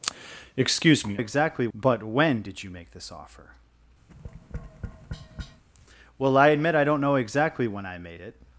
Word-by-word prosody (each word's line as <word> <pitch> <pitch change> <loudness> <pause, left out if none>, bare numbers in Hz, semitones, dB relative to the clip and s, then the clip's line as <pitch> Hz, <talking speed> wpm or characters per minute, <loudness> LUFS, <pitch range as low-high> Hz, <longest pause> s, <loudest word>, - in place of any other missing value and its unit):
"Excuse 135 +1 +3
me, 100 -1 -8
exactly; 140 +3 -2
but 115 0 -1
when 120 +1 0
did 95 -2 -13
you 95 - -16
make 85 -1 -19
this - - -16
offer?" - - -22 2.6
"Well, 135 0 +1
I 140 +2 +7
admit 155 +2 +2
I 145 - +4
don't 150 0 0
know 140 0 +1
exactly 135 +2 -2
when 100 -2 -11
I 90 -1 -12
made 85 0 -18
it! - - -18
130 Hz, 145 wpm, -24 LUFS, 100-145 Hz, 2.6 s, I